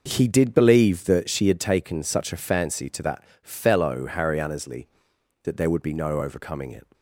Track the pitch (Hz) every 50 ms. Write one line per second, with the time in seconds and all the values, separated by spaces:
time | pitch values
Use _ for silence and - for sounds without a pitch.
0 | _ - - - 127 117 - 131 135 120 - 123 120 117 117 120 113 104 90 85
1 | - - 92 87 - - - - 104 98 92 82 - 104 95 92 - - 87 80
2 | 73 - - - - - - 87 - - 95 90 87 76 - - 67 67 - -
3 | - 80 67 - _ _ _ _ _ - - - - 117 107 92 82 73 64 65
4 | 65 69 - 87 80 80 78 78 76 76 76 71 - 71 60 62 62 _ _ _
5 | _ _ _ _ _ _ _ _ _ 85 76 - 82 82 85 82 - 78 76 80
6 | 80 76 76 73 71 69 - 69 - - 80 71 69 62 53 53 - _ _ _